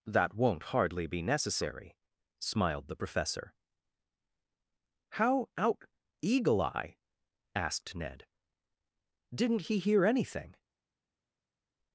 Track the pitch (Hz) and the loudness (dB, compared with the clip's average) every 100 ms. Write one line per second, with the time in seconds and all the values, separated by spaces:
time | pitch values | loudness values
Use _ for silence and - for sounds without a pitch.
0 | - 104 87 101 123 82 - 131 87 90 | 2 2 2 2 2 2 0 2 2 0
1 | 80 87 85 147 107 - 76 65 - _ | -2 -2 0 0 -2 -2 -4 -6 -16 _
2 | _ _ _ _ - 110 90 73 71 78 | _ _ _ _ -4 0 0 0 -6 -8
3 | 90 - 80 - - _ _ _ _ _ | -4 -2 -2 -6 -10 _ _ _ _ _
4 | _ _ _ _ _ _ _ _ _ _ | _ _ _ _ _ _ _ _ _ _
5 | _ - 233 269 - - 214 - - _ | _ 0 2 2 -2 -2 -2 -2 -10 _
6 | _ _ 180 254 185 104 73 - - _ | _ _ 0 2 4 2 2 -4 -8 _
7 | _ _ _ _ _ 101 80 - - 87 | _ _ _ _ _ -4 -4 -6 -8 -8
8 | 76 67 - _ _ _ _ _ _ _ | -8 -10 -20 _ _ _ _ _ _ _
9 | _ _ _ 123 233 226 165 214 208 208 | _ _ _ -2 0 0 0 0 4 4
10 | 180 262 - - - - _ _ _ _ | 6 4 0 -6 -10 -18 _ _ _ _
11 | _ _ _ _ _ _ _ _ _ | _ _ _ _ _ _ _ _ _